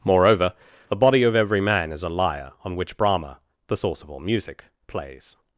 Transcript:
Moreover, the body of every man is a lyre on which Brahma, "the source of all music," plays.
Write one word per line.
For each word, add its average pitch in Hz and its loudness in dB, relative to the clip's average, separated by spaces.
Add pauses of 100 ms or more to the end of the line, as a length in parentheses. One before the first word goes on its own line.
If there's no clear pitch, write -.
Moreover, 92 4 (360)
the 104 -2
body 131 4
of 117 2
every 104 2
man 98 0
is 78 -10
a 85 -6
lyre 78 -4 (120)
on 92 -8
which 90 -8
Brahma, 87 0 (280)
"the 104 -2
source - -4
of 73 -18
all 71 -14
music," 92 -6 (220)
plays. 67 -14 (200)